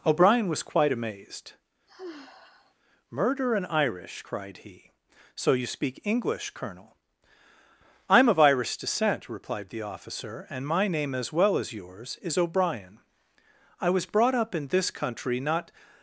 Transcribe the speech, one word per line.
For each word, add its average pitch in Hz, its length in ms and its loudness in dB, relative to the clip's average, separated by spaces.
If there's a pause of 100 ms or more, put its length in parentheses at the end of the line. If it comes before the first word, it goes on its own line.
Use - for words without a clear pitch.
O'Brien 190 440 4
was 160 160 -2
quite 151 280 2
amazed; 110 600 -8 (1600)
"Murder 247 440 -2
an' 185 120 -2
Irish," 127 560 -2
cried 98 380 -8
he; - 340 -20 (420)
"so - 180 2
you 127 140 2
speak - 380 -4
English, 208 480 -2
colonel." 98 440 -12 (1120)
"I'm 247 200 8
of 175 100 4
Irish 139 380 6
descent," 151 520 -2
replied 104 420 -6
the 110 120 -6
officer, 107 680 -10
"and 139 180 -8
my 180 180 0
name, 151 300 -2
as 127 160 -6
well 180 260 4
as 117 160 -4
yours, 95 480 -12
is 180 160 -2
O'Brien. 165 600 -2 (800)
I 180 100 2
was 185 160 0
brought 247 300 2
up 226 180 -2
in 147 140 -4
this 185 240 0
country, 127 480 -4
not 156 320 -2 (320)